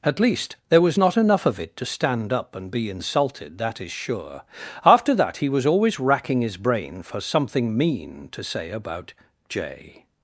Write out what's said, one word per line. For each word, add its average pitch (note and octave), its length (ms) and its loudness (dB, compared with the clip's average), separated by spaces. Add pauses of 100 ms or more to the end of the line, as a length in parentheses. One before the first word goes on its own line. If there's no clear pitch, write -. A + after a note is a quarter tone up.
At D3 160 0
least, - 360 0 (140)
there E3+ 120 8
was F3 160 2
not F#3+ 220 4
enough G#3 280 4
of G#2 140 2
it D#2+ 160 -8
to - 80 -6
stand A#2+ 480 -2
up - 240 -4
and F#2+ 160 -10
be A#2 180 -2
insulted F#2+ 680 -4
that A2+ 240 -6
is E2+ 100 -10
sure. D2 520 -8 (420)
After A#3+ 280 8
that C3 240 0
he C#3 120 0
was C3+ 160 0
always G3+ 340 2
racking C3 400 2
his A2 160 -2
brain F#2 460 -2
for - 180 -10
something B2 560 -2
mean E2+ 560 -2
to - 100 -12
say F2 280 -8
about F#2 420 -10 (380)
J. C#2+ 560 -10 (180)